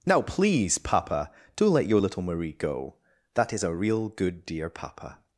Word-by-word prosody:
Now, 190 +1 +5
please, 175 - +3
papa, 75 0 0 0.3
do 210 - +4
let 155 -10 +5
your 105 -2 +4
little 95 -1 -1
Marie 85 -3 -4
go, 65 -1 -5 0.4
that - - +2
is - - -1
a 85 - -1
real, 110 +4 0
good, 90 -4 -4
dear, 80 0 -6
papa." - - -14
95 Hz, 180 wpm, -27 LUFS, 85-110 Hz, 0.4 s, Now